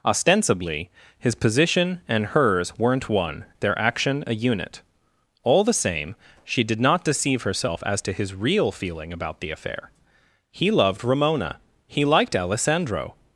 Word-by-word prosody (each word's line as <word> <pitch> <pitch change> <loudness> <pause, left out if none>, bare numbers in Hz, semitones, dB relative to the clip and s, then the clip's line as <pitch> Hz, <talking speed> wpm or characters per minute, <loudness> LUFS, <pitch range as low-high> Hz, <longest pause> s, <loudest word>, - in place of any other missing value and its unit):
Ostensibly, 90 - +2 0.3
his 120 -3 0
position 170 - +2
and 110 -2 0
hers 90 -3 +2
weren't 125 +3 0
one, 90 -8 -2
their - - 0
action 135 +5 0
a 115 - -2
unit; 115 -3 -3 0.6
all 195 - +5
the 240 - +2
same, 80 - -1 0.3
she 125 - 0
did 115 0 -3
not 150 +8 +4
deceive 140 -4 +1
herself 90 -4 -2
as 100 +1 -1
to 100 - -4
his 95 -1 -5
real 120 - +1
feeling 85 -3 -8
about 80 -2 -8
the - - -6
affair. - - -9 0.6
He - - +1
loved 95 +2 +2
Ramona. 145 +5 0 0.3
He 145 - -1
liked 160 +11 +4
Alessandro. 140 - -1
115 Hz, 150 wpm, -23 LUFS, 95-145 Hz, 0.6 s, all